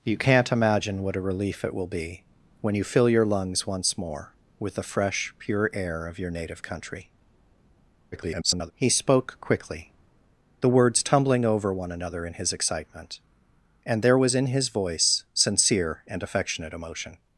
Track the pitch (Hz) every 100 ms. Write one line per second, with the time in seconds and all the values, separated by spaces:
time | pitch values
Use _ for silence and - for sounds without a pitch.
0 | - 104 135 131 123 117 110 104 104 98
1 | 95 95 95 92 101 - - - 90 92
2 | 82 85 _ _ _ _ 110 101 95 139
3 | 120 117 107 101 92 92 - 95 - -
4 | 85 73 - _ _ _ 104 - - -
5 | 101 - - _ - 104 107 104 90 82
6 | 82 85 90 85 82 85 - 82 - -
7 | - _ _ _ _ _ _ _ _ _
8 | _ - 87 101 - 90 85 _ 127 -
9 | - 131 - - - 110 - 80 - _
10 | _ _ _ _ _ _ 127 127 123 117
11 | - 143 135 123 117 107 101 92 90 87
12 | 87 85 85 87 90 - - 82 76 82
13 | - - _ _ _ _ _ _ - 113
14 | 120 131 131 127 135 135 127 107 92 80
15 | - - - - - 98 - 104 82 76
16 | - 92 98 98 - - 78 87 82 80
17 | 78 82 _